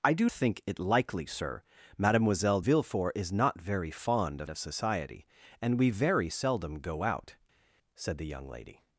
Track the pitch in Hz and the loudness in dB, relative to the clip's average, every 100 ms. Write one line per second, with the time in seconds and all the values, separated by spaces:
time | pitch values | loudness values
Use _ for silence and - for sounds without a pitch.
0 | 143 165 233 - 123 98 - 95 92 120 | 4 4 2 4 0 0 -8 -4 2 2
1 | - 95 73 - 73 58 _ - - - | 2 -6 -6 -6 -6 -6 _ -20 -20 0
2 | 104 113 110 92 101 101 98 156 - 104 | 4 6 4 4 4 2 4 2 2 -2
3 | 90 - 87 98 131 - 85 101 82 - | -2 -2 -2 2 0 0 -4 -2 -4 -4
4 | - 120 82 71 71 78 82 - 110 98 | 0 0 0 -4 -8 -8 -8 -4 -2 -2
5 | 71 57 _ _ - - 117 123 127 101 | -6 -12 _ _ -20 -6 -2 2 2 4
6 | 151 180 85 - 131 120 80 76 82 78 | 2 2 0 -2 -2 -2 -4 -6 -6 -2
7 | 107 90 - - _ _ _ _ _ - | -2 -4 -8 -20 _ _ _ _ _ -8
8 | - 78 78 69 67 60 55 - _ | -6 -4 -6 -8 -10 -12 -14 -20 _